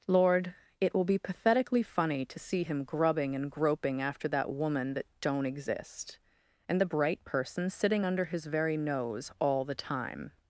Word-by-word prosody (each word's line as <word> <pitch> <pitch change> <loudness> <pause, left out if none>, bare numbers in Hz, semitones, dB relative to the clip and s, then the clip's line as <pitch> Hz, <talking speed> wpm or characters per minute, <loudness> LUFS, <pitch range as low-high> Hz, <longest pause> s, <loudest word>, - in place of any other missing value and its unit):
Lord, 180 -1 +5 0.2
it 190 +1 +2
will 190 -3 +4
be 195 +2 +3
pathetically 230 +6 +3
funny 160 -9 0
to - - -13
see 185 -2 -1
him 150 -5 -3
grubbing 155 -1 +1
and 140 +1 -3
groping 150 -2 +1
after 140 +3 -2
that 140 -2 0
woman 140 -3 -1
that - - -4
don't 140 -2 0
exist, 135 +2 -6 0.5
and 180 +3 +2
the 195 - +5
bright 155 -1 0
person 140 +7 -2
sitting 205 +1 +2
under 185 0 +1
his 170 -1 -5
very 155 +1 +1
nose 130 -10 -3
all 135 -1 +3
the 140 0 -5
time!" - - -5
155 Hz, 170 wpm, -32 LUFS, 140-185 Hz, 0.5 s, Lord